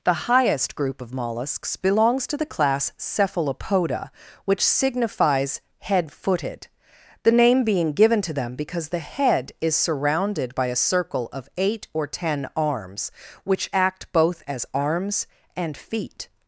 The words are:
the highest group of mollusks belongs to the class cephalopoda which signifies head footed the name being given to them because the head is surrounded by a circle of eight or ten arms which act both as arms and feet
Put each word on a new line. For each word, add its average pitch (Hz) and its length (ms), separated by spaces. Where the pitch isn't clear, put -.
the 170 220
highest 240 480
group 135 300
of 117 120
mollusks 120 640
belongs 220 520
to 285 100
the 302 80
class 143 520
cephalopoda 170 1120
which 196 200
signifies 185 960
head 180 340
footed 156 560
the 226 80
name 240 320
being 180 260
given 214 300
to 165 120
them 123 220
because 156 340
the 165 140
head 185 560
is 160 160
surrounded 151 800
by 127 120
a 123 160
circle 151 500
of 135 240
eight 202 360
or 156 140
ten 147 480
arms 113 560
which - 300
act 185 400
both 170 340
as 135 260
arms 170 540
and 160 200
feet - 520